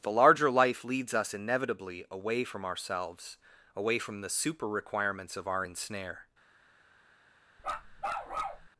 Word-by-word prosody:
The 105 - -3
larger 150 +7 +9
life 130 -1 +5
leads 125 0 -3
us 110 -2 +1
inevitably 105 -5 -2
away 110 +6 -2
from 105 -5 -9
ourselves, 90 -1 -5 0.4
away 115 +1 +2
from 105 -4 -8
the - - -6
super 155 +1 +1
requirements 100 -3 -2
of - - -8
our 95 0 0
ensnare. 90 0 -7
105 Hz, 115 wpm, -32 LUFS, 95-125 Hz, 0.4 s, larger